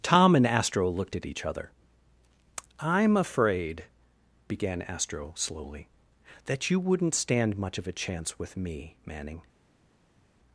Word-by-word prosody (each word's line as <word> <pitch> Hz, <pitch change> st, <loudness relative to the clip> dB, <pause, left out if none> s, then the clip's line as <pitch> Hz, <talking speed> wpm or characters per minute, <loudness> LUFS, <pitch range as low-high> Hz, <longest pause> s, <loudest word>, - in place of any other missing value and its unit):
Tom 180 Hz, +1 st, +8 dB
and 125 Hz, -4 st, +7 dB
Astro 115 Hz, -6 st, +2 dB
looked 95 Hz, +2 st, -5 dB
at -, -, -6 dB
each -, -, -8 dB
other. -, -, -7 dB, 1.1 s
"I'm 195 Hz, +7 st, +4 dB
afraid," 90 Hz, -, 0 dB, 0.6 s
began 95 Hz, -4 st, -4 dB
Astro 75 Hz, -3 st, -5 dB
slowly, 75 Hz, -2 st, -6 dB, 0.6 s
"that 135 Hz, +4 st, -2 dB
you 185 Hz, +1 st, +3 dB
wouldn't 185 Hz, -3 st, +1 dB
stand 115 Hz, -5 st, +1 dB
much 95 Hz, -2 st, -5 dB
of -, -, -8 dB
a 90 Hz, -, -6 dB
chance 85 Hz, -2 st, -6 dB
with -, -, -10 dB
me, 80 Hz, -4 st, -9 dB
Manning. 80 Hz, +1 st, -12 dB
95 Hz, 130 wpm, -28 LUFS, -, 1.1 s, Tom